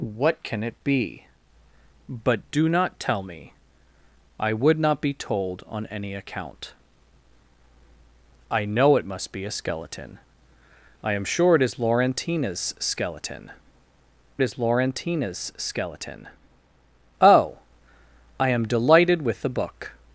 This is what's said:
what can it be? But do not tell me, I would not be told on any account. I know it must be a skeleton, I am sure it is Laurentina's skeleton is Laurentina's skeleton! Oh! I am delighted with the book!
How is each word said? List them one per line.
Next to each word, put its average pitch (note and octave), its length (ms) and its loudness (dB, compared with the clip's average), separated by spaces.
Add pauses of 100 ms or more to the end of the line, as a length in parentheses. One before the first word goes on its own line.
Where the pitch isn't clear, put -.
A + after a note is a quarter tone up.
what A#2+ 420 -2
can G#2+ 200 -4
it A#2 100 -4 (100)
be? A#2 400 0 (840)
But A#2 300 0 (120)
do D#3 160 2
not E3+ 320 0
tell G#2 240 -2
me, E2+ 300 -14 (840)
I A2 140 0
would D3 260 2
not D3+ 200 2
be C#3+ 140 -2
told F#2+ 560 -4
on G#2+ 220 -6
any G2+ 240 -8
account. F2+ 560 -12 (1800)
I G#2+ 160 0
know B2 320 4
it F2+ 80 0
must F#2+ 260 -10
be G2 140 -8
a G#2 60 -8
skeleton, D#2+ 680 -8 (840)
I A2 100 -2
am G2+ 100 -2
sure F3 320 4
it D3 60 4
is B2+ 180 -2
Laurentina's B2 1000 -2
skeleton D2 720 -8 (880)
is B2+ 180 -2
Laurentina's B2+ 1000 -2
skeleton! D2+ 720 -10 (920)
Oh! E3 380 8 (800)
I C3 120 2
am A#2 180 0
delighted D#3+ 540 6
with A#2+ 200 -2
the D3 80 -2
book! - 460 -6 (200)